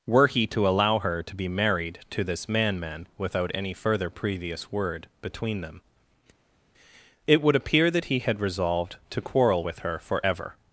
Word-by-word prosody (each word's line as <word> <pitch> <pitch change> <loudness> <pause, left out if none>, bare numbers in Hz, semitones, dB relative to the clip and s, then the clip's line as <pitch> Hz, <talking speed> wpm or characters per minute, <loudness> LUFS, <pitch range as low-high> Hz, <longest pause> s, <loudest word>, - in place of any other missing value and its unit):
Were 130 +5 +8
he 125 -5 +2
to 105 -3 +1
allow 105 +3 +4
her 85 -3 -2
to 90 +4 -13
be 95 -1 -4
married 90 -3 0
to 100 - -2
this 90 +3 -5
man 110 -3 +2
man, 85 +1 -9
without 90 -2 -2
any 95 -1 -3
further 105 -3 -1
previous 90 -3 -5
word 100 -3 -4
between 110 -4 -5
them, 80 -2 -12 1.4
it 150 +1 +8
would 150 -2 +5
appear 160 +4 +4
that 170 0 0
he 130 - +1
had 115 -4 -1
resolved 90 -3 -1
to - - -5
quarrel - - +3
with - - -7
her - - -4
for - - -2
ever. - - -1
100 Hz, 180 wpm, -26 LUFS, 90-110 Hz, 1.4 s, Were